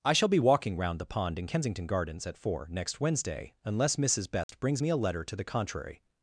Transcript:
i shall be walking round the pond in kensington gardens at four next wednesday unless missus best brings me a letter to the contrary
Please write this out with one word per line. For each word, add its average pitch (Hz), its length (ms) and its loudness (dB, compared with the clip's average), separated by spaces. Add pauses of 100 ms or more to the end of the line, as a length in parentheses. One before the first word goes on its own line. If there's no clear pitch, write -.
i 143 100 4
shall 208 160 4
be 190 100 6
walking 123 400 6
round 87 240 0
the 92 60 -6
pond 87 340 -2
in 90 80 -6
kensington 107 400 -2
gardens 80 400 -2
at 85 100 -8
four 78 340 -4
next 87 300 -6
wednesday 143 540 -2 (100)
unless 113 320 0
missus 123 300 0
best - 340 -4
brings 135 220 0
me 151 100 0
a 170 60 2
letter 90 280 0
to - 120 -8
the 95 80 -6
contrary - 580 -6 (200)